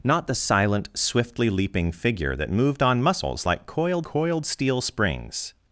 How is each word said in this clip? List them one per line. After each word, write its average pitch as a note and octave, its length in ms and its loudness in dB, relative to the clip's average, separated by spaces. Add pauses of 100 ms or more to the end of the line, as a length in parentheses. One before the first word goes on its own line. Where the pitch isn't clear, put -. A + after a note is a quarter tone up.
Not D#3+ 240 2
the C3 80 -2
silent, G#2 580 2
swiftly A#2+ 560 0
leaping F#2+ 420 0
figure E2 440 -2
that - 160 -4
moved C3+ 300 0
on B2+ 220 2
muscles F#2 440 -2
like F2 200 0
coiled E3+ 420 -2
coiled D#3+ 440 -2
steel C3 360 0
springs! C2 720 -4 (180)